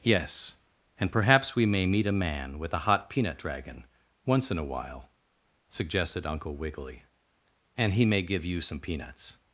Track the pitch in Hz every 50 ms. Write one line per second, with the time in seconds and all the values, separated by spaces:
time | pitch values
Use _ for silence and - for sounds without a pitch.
0 | - 117 110 87 76 - - - - - - _ _ _ _ _ _ _ _ -
1 | - 92 - 113 101 113 135 135 - - - 123 113 104 101 98 92 92 98 107
2 | 104 101 101 98 90 82 76 71 67 67 69 73 80 82 - 87 - 107 101 98
3 | - - - 139 117 87 71 - - 80 69 67 67 73 - - - _ _ _
4 | _ _ _ _ _ 131 131 135 131 - 95 82 76 69 67 64 62 65 65 67
5 | - _ _ _ _ _ _ _ _ _ _ _ _ _ - - 101 80 - 95
6 | 87 - - 90 82 78 78 76 - 78 71 71 80 78 71 - 67 65 - -
7 | - _ _ _ _ _ _ _ _ _ _ _ _ _ _ - 117 104 92 113
8 | 123 110 107 98 92 85 98 90 78 87 87 85 - - 78 73 - - 82 73
9 | - - - - - - - _ _ _